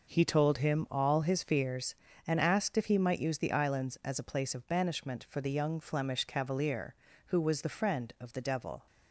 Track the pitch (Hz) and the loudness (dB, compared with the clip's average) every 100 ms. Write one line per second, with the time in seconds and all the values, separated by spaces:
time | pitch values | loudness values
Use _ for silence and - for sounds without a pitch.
0 | _ - 165 156 147 131 151 151 - 139 | _ 2 4 6 6 4 2 2 0 0
1 | 139 156 156 185 - 147 131 127 - - | 4 4 2 0 2 0 0 -4 -8 -12
2 | - - - 165 160 196 - 220 - 202 | -20 -14 -2 2 4 2 2 -2 2 2
3 | 185 180 151 151 160 135 147 135 131 - | 4 2 -2 -2 0 0 0 0 -4 -6
4 | 139 135 - 139 135 127 - 175 180 156 | -6 -6 -4 -4 -4 -6 -2 0 0 -2
5 | 139 123 - 143 139 143 151 160 - 151 | -6 -8 -6 -6 -2 -2 -2 -4 -4 -4
6 | 135 127 - 143 131 135 151 120 73 - | -2 -4 -4 -4 -2 -2 -2 -2 -6 -14
7 | - - _ 180 156 151 147 - 214 143 | -20 -20 _ 0 2 0 -4 -2 -2 -2
8 | 117 - 120 131 131 131 - 65 - _ | -4 -10 -10 -6 -4 -4 -4 -10 -14 _
9 | _ | _